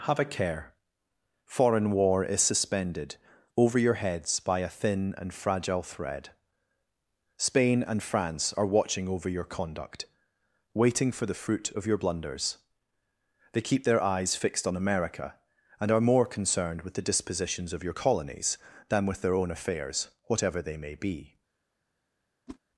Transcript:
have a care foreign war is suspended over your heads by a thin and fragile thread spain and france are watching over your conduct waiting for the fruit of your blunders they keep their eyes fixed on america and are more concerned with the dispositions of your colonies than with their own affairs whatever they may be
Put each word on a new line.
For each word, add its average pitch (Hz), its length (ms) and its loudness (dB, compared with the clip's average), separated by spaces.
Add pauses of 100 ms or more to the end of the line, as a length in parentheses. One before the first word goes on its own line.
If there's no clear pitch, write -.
have 147 140 2
a 147 60 2
care 82 480 -4 (720)
foreign 110 460 4
war 95 340 4
is 98 160 0
suspended 87 760 -2 (380)
over 120 220 4
your 120 160 6
heads 92 460 -2
by 92 220 0
a 87 140 -4
thin 98 400 0
and 92 160 -8
fragile 92 520 -2
thread 69 480 -8 (1040)
spain 123 480 4
and 107 180 -2
france 82 520 -2
are 98 200 0
watching 98 360 2
over 92 180 -4
your 90 160 -4
conduct 80 640 -8 (680)
waiting 120 380 4
for - 140 -4
the 92 160 -4
fruit - 320 -2
of 101 140 -6
your 107 100 4
blunders 80 640 -4 (920)
they 117 100 0
keep 135 220 0
their 117 180 4
eyes 92 320 0
fixed - 320 -2
on 92 100 0
america 90 600 -2 (440)
and 104 100 0
are 113 200 4
more 123 160 6
concerned 87 560 -2
with 92 100 -10
the 98 160 -2
dispositions 90 640 -2
of 85 100 -8
your 87 140 -6
colonies - 640 -2 (300)
than 101 180 2
with 95 160 -2
their 92 140 2
own 92 160 0
affairs 76 560 -4 (180)
whatever 95 340 0
they 78 160 -8
may 76 200 -10
be 80 400 -6 (1400)